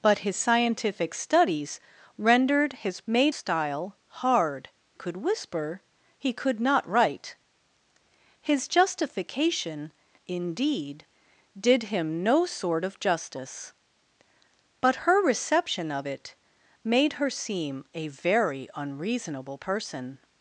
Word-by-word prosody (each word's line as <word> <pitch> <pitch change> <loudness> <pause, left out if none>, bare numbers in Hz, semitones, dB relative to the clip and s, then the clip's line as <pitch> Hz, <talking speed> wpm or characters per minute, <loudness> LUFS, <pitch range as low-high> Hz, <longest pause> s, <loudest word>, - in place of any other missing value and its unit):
But 210 -1 +5
his 200 -2 -3
scientific 225 -7 +1
studies 235 - +2 0.4
rendered 260 +6 +5
his 195 -7 -6
made 260 +6 +4
style 165 +2 -3
"hard," 175 - +1 0.3
could 175 0 -8
whisper 180 - -4 0.4
he 265 -2 -1
could 245 -1 -2
not 275 +2 +3
write. - - +1 1.1
His 290 -2 +1
justification 300 - 0 0.3
indeed 175 - -3 0.6
did 245 +2 +5
him 170 -5 -3
no 290 +11 +5
sort 180 - -2
of 195 - -8
justice. 160 -8 -4 1.1
But 255 0 +2
her 370 +4 +6
reception 260 - +1
of 140 0 -5
it 140 -1 -9 0.5
made 260 +6 +4
her 285 -2 -1
seem 155 - -5
a 160 -2 -6
very 165 - 0
unreasonable 145 - -6
person. 135 -9 -6
200 Hz, 105 wpm, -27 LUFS, 160-260 Hz, 1.1 s, her